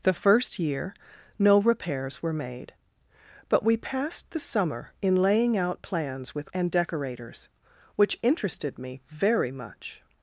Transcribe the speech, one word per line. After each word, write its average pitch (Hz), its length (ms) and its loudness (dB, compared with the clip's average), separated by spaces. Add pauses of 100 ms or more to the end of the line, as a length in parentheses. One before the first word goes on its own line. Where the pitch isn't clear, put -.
The 185 100 2
first 214 440 2
year 151 380 -4 (420)
no 202 240 6
repairs 160 600 -2
were 165 100 -2
made, 127 400 -8 (760)
but - 120 4
we 226 160 2
passed - 540 -6
the 311 80 -6
summer 143 540 -4 (100)
in 190 120 2
laying 214 400 2
out 180 280 -2
plans 135 500 -4
with 147 200 -6
and 180 180 0
decorators, 139 800 -4 (480)
which 208 240 2
interested 220 560 -2
me 127 240 -10 (100)
very 160 400 2
much. 123 520 -12 (200)